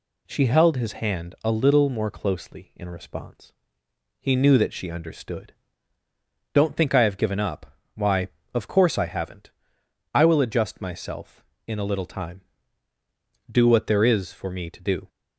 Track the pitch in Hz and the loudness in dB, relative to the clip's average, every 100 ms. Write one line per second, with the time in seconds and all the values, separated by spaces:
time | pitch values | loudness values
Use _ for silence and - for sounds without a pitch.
0 | _ _ _ - 131 143 170 135 113 - | _ _ _ -4 0 4 4 2 -6 -4
1 | 110 90 85 - 110 110 135 147 143 120 | -4 -4 -8 -6 -4 2 4 4 2 -2
2 | 107 - 101 92 - 90 95 - 87 85 | -6 -4 -4 -4 -6 -18 -20 -14 -12 -12
3 | - 90 95 - - _ _ _ _ _ | -10 -12 -12 -20 -20 _ _ _ _ _
4 | _ _ - 127 139 131 95 - 87 85 | _ _ -2 2 6 6 4 -4 -8 -8
5 | 82 - - 85 - _ _ _ _ _ | -10 -12 -10 -10 -10 _ _ _ _ _
6 | _ _ _ _ _ 143 156 147 151 135 | _ _ _ _ _ 2 2 0 2 4
7 | 110 98 104 98 101 73 - _ _ - | 2 0 -2 0 -4 -6 -16 _ _ -2
8 | 104 95 90 _ _ 120 - - 175 - | 0 0 -2 _ _ -8 0 2 2 0
9 | 85 92 82 101 - _ _ _ _ _ | -4 -4 -8 -12 -20 _ _ _ _ _
10 | _ 123 165 156 120 117 107 - 92 87 | _ 2 4 4 2 0 -2 -4 -8 -8
11 | - 85 - _ _ _ - 107 101 95 | -10 -10 -12 _ _ _ -10 -6 -2 -4
12 | 90 - 85 90 _ _ _ _ _ _ | -4 -8 -8 -10 _ _ _ _ _ _
13 | _ _ _ _ - 123 120 113 - 104 | _ _ _ _ -2 2 4 4 2 2
14 | 117 110 92 - 95 92 85 - 92 90 | 2 2 -2 -10 -8 -6 -8 -6 -4 -4
15 | 95 _ _ | -4 _ _